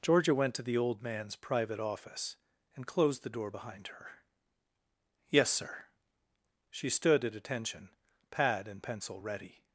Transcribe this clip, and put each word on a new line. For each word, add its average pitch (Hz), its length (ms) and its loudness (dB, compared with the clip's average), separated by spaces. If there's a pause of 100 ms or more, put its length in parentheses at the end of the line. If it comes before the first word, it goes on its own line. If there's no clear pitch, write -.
Georgia 165 320 6
went 131 220 2
to 127 80 -8
the 120 140 0
old 120 260 0
man's 107 320 -6
private 113 440 0
office - 580 -6 (380)
and 127 120 -12
closed 147 340 2
the - 80 -8
door 110 220 -6
behind 101 400 -12
her. - 340 -18 (1040)
"Yes, 139 220 6
sir." - 360 -6 (840)
She - 180 -6
stood 143 360 6
at 110 100 -2
attention, 113 560 -6 (400)
pad 110 380 0
and 98 160 -12
pencil 101 380 -8
ready. 98 420 -10 (120)